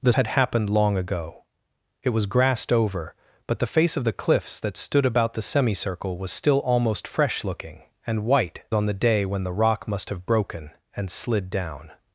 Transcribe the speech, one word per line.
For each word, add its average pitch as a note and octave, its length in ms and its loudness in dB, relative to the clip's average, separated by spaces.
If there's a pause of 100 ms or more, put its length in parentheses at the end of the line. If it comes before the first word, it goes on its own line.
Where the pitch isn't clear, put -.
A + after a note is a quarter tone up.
The B2+ 100 6
had B2 120 2
happened A#2 420 0
long G#2 300 2
ago. F2+ 460 -6 (580)
It C3 80 0
was G#2+ 160 0
grassed B2+ 460 0
over, F#2+ 420 0 (320)
but A2+ 140 -2
the B2 60 2
face E3 300 2
of C3 80 -2
the A#2 80 2
cliffs - 480 0
that G#2 180 -4
stood - 280 0
about A#2 300 0
the - 80 -2
semicircle G2 760 0
was F#2 140 -2
still C#3 260 2
almost A#2+ 480 0
fresh - 380 -2
looking E2 380 -8 (220)
and A2 200 -2
white A#2 380 0 (100)
on G#2 140 2
the G#2 60 0
day G#2+ 300 2
when G2 200 -2
the F2+ 100 -2
rock A2 340 0
must G2+ 220 -2
have F2+ 160 -6
broken F#2 460 -2 (240)
and G2 160 -4
slid G2+ 400 0
down. E2 400 -6 (240)